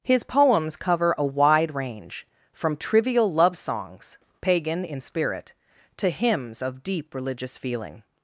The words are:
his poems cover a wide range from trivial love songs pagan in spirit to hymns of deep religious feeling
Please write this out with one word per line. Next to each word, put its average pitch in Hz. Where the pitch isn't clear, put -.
his 254
poems 220
cover 170
a 147
wide 143
range 110
from 156
trivial 220
love 165
songs 95
pagan 175
in 156
spirit 120
to 190
hymns 143
of 131
deep 185
religious 131
feeling 110